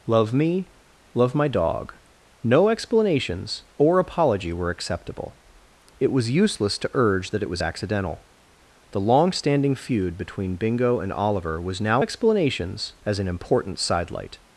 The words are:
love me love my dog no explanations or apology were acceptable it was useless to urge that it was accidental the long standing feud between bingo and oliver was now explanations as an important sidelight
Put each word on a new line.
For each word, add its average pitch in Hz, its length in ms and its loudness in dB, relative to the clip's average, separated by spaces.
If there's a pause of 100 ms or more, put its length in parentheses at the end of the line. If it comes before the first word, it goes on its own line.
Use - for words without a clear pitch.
love 113 260 4
me 165 360 0 (440)
love 127 220 2
my 147 120 2
dog 82 460 -2 (500)
no 143 260 6
explanations 170 960 0 (120)
or 165 220 4
apology 113 520 0
were 87 200 -2
acceptable - 640 -8 (640)
it 139 120 2
was 117 200 0
useless 147 480 2
to - 160 -4
urge 98 340 2
that 104 140 -2
it - 80 -6
was 85 100 -4
accidental 90 640 -4 (720)
the 101 80 -2
long 139 320 4
standing 143 420 2
feud 92 420 -2
between 92 380 -6
bingo 120 460 0
and 95 120 -4
oliver 87 480 -2
was 92 200 -6
now 110 240 2
explanations 143 1040 0
as 101 140 0
an 98 80 -2
important 92 520 -2
sidelight - 600 -4 (180)